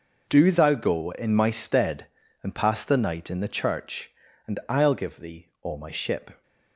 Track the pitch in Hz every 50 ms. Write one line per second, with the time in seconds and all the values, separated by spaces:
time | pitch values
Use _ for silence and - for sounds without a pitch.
0 | _ _ _ _ _ _ 135 143 165 185 175 175 156 147 147 117 110 101 87 82
1 | 80 87 87 - 117 110 107 107 110 113 113 - - - - 131 107 85 78 73
2 | - _ _ _ _ _ _ _ - 98 - - - 107 107 - - - 143 131
3 | 113 92 82 82 - - 92 90 101 104 - - - 120 87 73 - - - -
4 | - - _ _ _ _ _ _ _ - 104 98 - - 127 139 151 147 135 -
5 | 98 82 - - 82 85 85 82 - _ _ _ _ 87 78 73 76 80 80 -
6 | - - 104 - - - - _ _ _ _ _ _ _ _